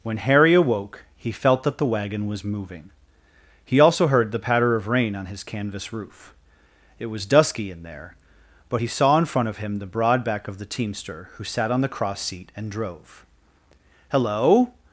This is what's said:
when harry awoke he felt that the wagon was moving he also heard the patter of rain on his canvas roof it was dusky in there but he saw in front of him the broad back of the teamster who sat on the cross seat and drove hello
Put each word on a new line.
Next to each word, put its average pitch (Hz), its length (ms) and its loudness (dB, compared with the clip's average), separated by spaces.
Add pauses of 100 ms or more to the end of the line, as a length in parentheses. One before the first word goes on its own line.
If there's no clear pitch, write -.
when 110 140 -4
harry 139 380 6
awoke 120 500 0 (140)
he 117 120 -6
felt 127 320 2
that 139 140 -2
the 151 80 0
wagon 104 400 -2
was 101 180 -6
moving 95 420 -8 (760)
he 127 160 2
also 160 280 6
heard 120 240 2
the 110 80 -6
patter 120 360 2
of 101 120 -6
rain 113 280 0
on 95 120 -8
his 98 160 -12
canvas 104 500 -8
roof - 400 -14 (640)
it 120 80 -10
was 107 220 -8
dusky 117 420 4
in 85 140 -14
there 82 320 -16 (560)
but 120 100 0
he 117 80 -2
saw 143 320 4
in 170 60 4
front 120 240 0
of 101 100 -8
him 104 220 -6
the 101 60 -10
broad 113 360 0
back 107 240 -6
of 98 140 -12
the 104 40 -10
teamster 98 720 -8
who 107 80 -12
sat 113 280 -4
on 127 80 0
the 135 80 -2
cross 98 320 -6
seat - 340 -12
and 107 160 -10
drove 98 540 -10 (880)
hello 135 600 2 (180)